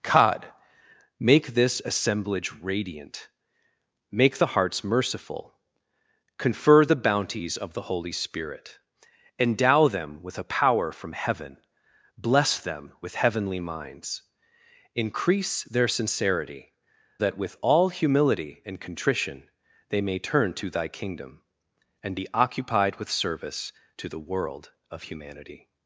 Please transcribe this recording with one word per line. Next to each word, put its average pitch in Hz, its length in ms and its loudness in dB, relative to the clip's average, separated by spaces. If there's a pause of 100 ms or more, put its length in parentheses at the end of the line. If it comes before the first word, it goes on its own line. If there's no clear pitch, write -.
God! 107 500 4 (680)
make 139 280 6
this 120 380 2
assemblage 101 640 -2 (100)
radiant. 90 680 -6 (840)
Make 127 280 4
the - 180 4
hearts 92 260 0
merciful. 98 720 -4 (840)
Confer 151 460 6
the 151 100 4
bounties 104 640 0
of 90 160 -8
the 101 100 -6
Holy 87 280 -4
Spirit. - 680 -8 (580)
Endow 127 500 4
them 80 360 -4
with 90 160 -10
a 92 40 -8
power 110 480 0
from 82 220 -12
heaven. 76 440 -6 (600)
Bless 131 420 2
them 73 420 -8
with 90 120 -10
heavenly 101 460 0
minds. 78 640 -8 (720)
Increase 175 720 0
their 120 220 2
sincerity 90 880 -2 (460)
that 98 180 0
with 95 240 -6
all 165 280 4
humility 135 760 0
and 95 160 -10
contrition 85 680 -4 (420)
they 104 100 0
may 95 180 -2
turn 110 360 0
to 92 160 -6
thy 82 180 -4
kingdom 71 540 -10 (600)
and 95 140 -6
be 95 160 -6
occupied 113 640 0
with - 140 -10
service - 600 -6 (280)
to 90 100 -8
the 82 100 -8
world 78 520 -6 (200)
of 85 120 -12
humanity. 73 680 -14 (160)